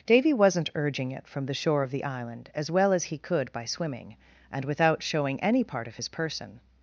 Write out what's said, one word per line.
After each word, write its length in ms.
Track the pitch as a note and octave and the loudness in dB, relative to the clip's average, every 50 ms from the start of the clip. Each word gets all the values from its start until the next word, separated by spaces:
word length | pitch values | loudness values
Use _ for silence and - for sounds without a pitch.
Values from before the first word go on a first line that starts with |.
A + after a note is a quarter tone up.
| _ | _
Davy 280 | - A3+ B3+ C4 D#4 D4 | 6 6 6 8 4 4
wasn't 380 | A3 G3+ G3 E3+ F3 D#3 - _ | 6 6 6 6 2 -2 -2 _
urging 360 | D#3+ D3 D3 C#3 - C3 B2+ | -2 -2 -2 -2 -2 -6 -6
it 160 | C3+ C3+ _ | -6 -10 _
from 180 | - - C#3+ C#3 | -10 -8 -6 -4
the 80 | C3 C#3 | -4 -4
shore 300 | - - E3 D3+ C#3+ C3+ | -2 0 2 2 2 0
of 80 | B2+ | -2
the 120 | C3+ C3+ - | -4 -6 -4
island 460 | C#3 C3 B2 A#2+ A#2 A#2 A#2+ A#2+ - - | -6 -6 -6 -8 -10 -10 -14 -16 -10 -8
as 160 | D3+ D#3 C#3+ | -8 -6 -2
well 200 | D#3+ F#3 G3 G3 F#3+ | 2 2 4 4 2
as 120 | F3 F3 | 0 0
he 120 | - D#3+ | -4 -8
could 340 | C#3+ - - F3+ D3+ C3 B2+ | -10 -4 -2 0 0 0 -2
by 140 | - A#2+ A#2 | -6 -10 -8
swimming, 500 | A#2 - - E3+ D#3 C3 - - G2 G#2+ _ _ - - - _ _ | -8 -6 -4 -4 -6 -6 -8 -12 -16 -18 _ _ -20 -20 -20 _ _
and 140 | - C3+ C3 | -8 -6 -4
without 380 | C#3 D3 - E3 D#3+ D#3 - - | -4 2 4 4 4 4 2 -2
showing 360 | - - D#3 C#3+ C3+ C3+ - | -2 -2 0 0 0 -2 -2
any 220 | - G3 A#3 C4 F3 | 0 0 2 2 0
part 240 | - - B2 A#2 | -2 -4 -8 -8
of 100 | A#2 A2 | -8 -10
his 140 | - A#2+ - | -12 -12 -10
person. 520 | - - E3 D#3 - - - G2+ G2+ B2 _ _ _ _ | -6 -4 -4 -4 -6 -8 -12 -12 -16 -20 _ _ _ _